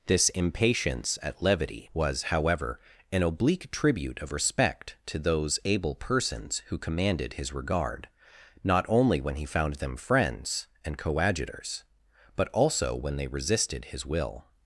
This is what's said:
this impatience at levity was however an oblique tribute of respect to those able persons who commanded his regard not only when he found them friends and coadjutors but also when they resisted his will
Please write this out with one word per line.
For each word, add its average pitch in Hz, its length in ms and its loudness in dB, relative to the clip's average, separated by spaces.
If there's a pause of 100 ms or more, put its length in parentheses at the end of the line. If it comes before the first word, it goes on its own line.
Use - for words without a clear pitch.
this 90 220 4
impatience 87 920 0
at - 200 -6
levity 80 520 2
was 73 300 0
however 78 560 0 (320)
an 92 120 2
oblique 110 480 2
tribute 80 500 0
of - 100 -10
respect - 640 0 (120)
to - 120 -4
those 76 460 2
able 90 300 0
persons - 720 -2
who 85 100 -4
commanded 82 560 0
his 71 200 -6
regard 67 540 -2 (560)
not 92 240 4
only 113 340 4
when 69 140 -2
he 73 100 -4
found 76 300 0
them 67 220 -4
friends 80 680 0 (160)
and 76 140 -4
coadjutors - 840 -2 (520)
but 95 140 0
also 110 460 2
when 69 220 -4
they 69 100 -2
resisted 69 580 -2
his - 200 -10
will 73 400 -4 (200)